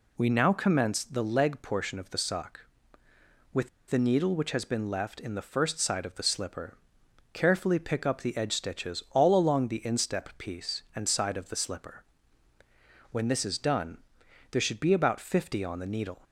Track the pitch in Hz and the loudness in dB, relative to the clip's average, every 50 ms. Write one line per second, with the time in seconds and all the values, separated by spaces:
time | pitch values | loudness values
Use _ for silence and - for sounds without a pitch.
0 | _ _ _ - 120 120 120 117 127 175 196 - - 202 170 143 120 110 101 - | _ _ _ 0 2 2 4 4 4 4 4 4 2 2 4 4 2 2 0 -4
1 | - - 131 123 113 107 113 131 143 151 143 - - - 107 98 90 - - 98 | -6 -4 -4 -4 -2 0 2 2 2 2 0 -6 -6 -4 -4 -2 -2 -4 -8 -10
2 | 92 - - - - - 101 87 78 - _ - - _ _ _ _ _ - _ | -10 -8 -6 -6 -4 -4 -4 -6 -8 -10 _ -20 -20 _ _ _ _ _ -20 _
3 | _ _ _ _ _ _ _ _ _ _ - 135 120 - _ _ _ - 135 127 | _ _ _ _ _ _ _ _ _ _ -2 -2 -2 -2 _ _ _ -2 0 2
4 | 123 120 123 139 170 190 185 160 147 - - 123 - - 127 110 107 101 101 95 | 4 4 4 4 2 2 0 0 -2 -2 -2 -4 -2 -2 -4 -2 -2 -2 -2 -4
5 | 101 110 - - - 123 104 98 - - - 131 156 160 160 - - - 104 95 | -4 -6 -8 -12 -10 -6 -6 -6 -8 -4 0 0 0 0 0 -4 -2 -2 -2 -4
6 | 90 90 - - - - - - 98 85 - 82 85 - - _ _ _ _ _ | -4 -8 -10 -4 -2 -2 -2 -2 -6 -8 -6 -10 -12 -12 -14 _ _ _ _ _
7 | _ _ _ - _ _ _ - - 170 185 185 - 190 180 160 - - 160 139 | _ _ _ -20 _ _ _ 2 4 4 4 4 2 0 0 0 0 -2 -2 0
8 | - 143 131 - - 123 - 117 110 104 - - - 98 87 - - 87 87 - | 0 -2 -2 0 -4 -4 -2 -2 -2 -2 -2 -4 -4 -6 -8 -6 -8 -8 -8 -8
9 | - - - 131 147 175 196 190 170 156 147 139 131 113 113 113 - 117 117 117 | -10 -2 4 6 6 8 8 6 6 4 4 2 2 0 -2 -4 -2 -2 0 0
10 | - - - 95 - - - - - - 87 87 - - - - - _ _ - | 0 -2 -2 -6 -6 -8 -16 -12 -10 -10 -10 -8 -8 -8 -8 -8 -10 _ _ -6
11 | 107 - - - 101 101 98 98 90 - - - - - 92 87 - - - - | -2 -2 0 0 0 -2 -2 -6 -8 -8 -6 -6 -6 -6 -6 -10 -10 -16 -18 -18
12 | _ _ _ _ _ _ _ _ _ _ _ _ - _ _ _ _ _ - - | _ _ _ _ _ _ _ _ _ _ _ _ -20 _ _ _ _ _ -20 -20
13 | - _ - 117 113 117 131 123 - 104 92 - - 147 143 107 82 82 - - | -20 _ -4 -2 0 0 0 0 -2 -4 -6 -2 0 0 0 0 -2 -4 -10 -16
14 | - _ _ _ - _ - - - _ - 127 - - 117 107 147 165 190 123 | -20 _ _ _ -20 _ -20 -20 -20 _ -2 0 0 0 -2 0 2 2 4 4
15 | 160 127 107 - - - - 185 - - - 101 95 87 87 90 90 95 104 110 | 4 2 2 0 -4 0 0 0 0 0 -4 -4 -4 -4 -4 -6 -4 -4 -2 -4
16 | 107 92 90 - - _ | -4 -4 -8 -14 -16 _